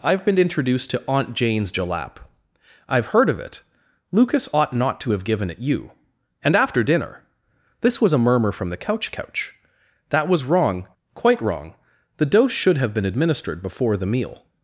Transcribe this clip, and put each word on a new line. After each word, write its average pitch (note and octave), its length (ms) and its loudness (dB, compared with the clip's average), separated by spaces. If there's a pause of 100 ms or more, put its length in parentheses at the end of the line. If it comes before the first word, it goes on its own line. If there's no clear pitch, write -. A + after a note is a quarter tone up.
I've F#3 220 0
been G3 140 4
introduced C3 520 0
to - 160 -4
'Aunt C3+ 280 -2
Jane's A2 360 0
Jalap.'" F2 520 -6 (680)
"I've B2 200 0
heard A3 220 4
of G2+ 120 -2
it. - 220 -14 (500)
Lucas A#3+ 400 2
ought D3 220 0
not B2 260 0
to A#2 120 -2
have F#2+ 120 0
given G2+ 260 -2
it E2 100 -10
you." B2+ 340 -4 (500)
"And E3 140 2
after A3+ 260 0
dinner!" B2+ 400 -2 (560)
This - 220 0
was F#3+ 120 4
a C#3 60 4
murmur A#2 320 4
from F2+ 200 -6
the F2 120 -8
couch - 300 -4
couch. - 420 -10 (540)
"That D3+ 180 0
was E3+ 160 2
wrong B2 460 0 (260)
quite A#3 260 2
wrong. D#2+ 340 -4 (420)
The D#3 80 2
dose A3+ 260 4
should F3+ 260 2
have B2 160 -2
been G#2+ 120 -2
administered F#2+ 580 -2
before G#2+ 320 -2
the F#2 120 -4
meal." G#2+ 380 -4 (180)